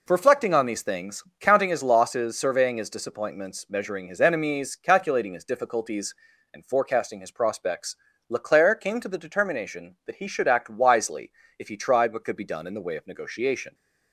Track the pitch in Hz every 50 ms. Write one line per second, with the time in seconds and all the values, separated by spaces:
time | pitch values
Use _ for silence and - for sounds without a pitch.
0 | _ - 180 180 - 269 285 285 - 196 165 147 131 120 110 - - 107 98 90
1 | 90 101 101 - - _ _ _ - 196 208 196 196 185 170 139 135 123 120 113
2 | 120 - - 131 117 117 110 - - 135 123 131 127 127 123 113 104 98 - 104
3 | - - - 104 107 101 - 98 98 95 95 - - _ 98 101 104 104 101 95
4 | 92 90 90 87 135 170 170 160 156 151 147 139 135 123 - _ _ - 180 185
5 | 185 160 135 123 110 98 90 82 - - 127 - 120 - - 117 110 - 107 104
6 | 98 - - _ _ _ _ _ _ _ - 80 - _ 127 135 127 - 135 120
7 | 101 - 113 98 92 90 _ - 120 110 107 - - 92 85 - - - - _
8 | _ _ _ _ _ _ 117 120 - - 156 151 160 190 220 220 - 190 220 240
9 | - 226 180 170 - 156 - 196 208 190 156 120 98 - - 87 85 - _ _
10 | _ - - _ 196 196 - - 185 147 123 120 - - 110 104 127 127 120 113
11 | 101 - 78 71 55 - _ _ _ _ _ _ 107 - 107 101 - - 127 117
12 | 117 117 107 110 _ - 107 110 104 - 87 78 82 90 101 107 90 87 80 73
13 | _ 95 85 78 78 - - - 120 135 131 - - - _ _ _ _ _ _
14 | _ _